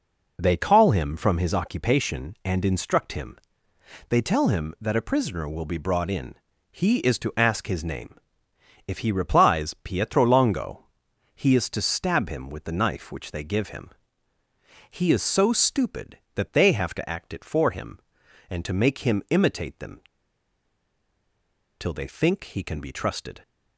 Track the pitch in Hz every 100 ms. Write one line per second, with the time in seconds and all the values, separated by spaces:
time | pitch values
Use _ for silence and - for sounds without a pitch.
0 | _ _ _ - 90 87 - 208 214 98
1 | 71 78 110 85 87 90 - 85 - 139
2 | - 65 67 - 95 92 95 92 - 185
3 | - - 65 - _ _ _ _ _ -
4 | - 120 - 247 269 95 78 - 107 110
5 | - 294 214 87 76 78 78 85 87 90
6 | 85 92 62 - _ _ _ - 196 247
7 | - 120 - - 117 - - 87 80 67
8 | - - _ _ _ _ _ _ - 95
9 | 113 95 87 156 180 82 78 - - 90
10 | - 147 120 127 123 80 50 - _ _
11 | _ _ _ _ 139 127 - - - -
12 | 185 170 85 71 67 76 - 85 110 -
13 | - 71 - 76 76 104 101 - - -
14 | _ _ _ _ _ _ _ - - -
15 | 175 117 - - 208 233 - - 254 62
16 | - - _ - 98 139 196 113 87 -
17 | - 85 _ - - 156 151 95 57 -
18 | _ _ _ - _ 90 - 92 123 -
19 | 127 104 - 175 190 - 73 - - -
20 | _ _ _ _ _ _ _ _ _ _
21 | _ _ _ _ _ _ _ _ - 69
22 | 69 - 165 196 - 104 - 78 - -
23 | 104 - - - _ _ _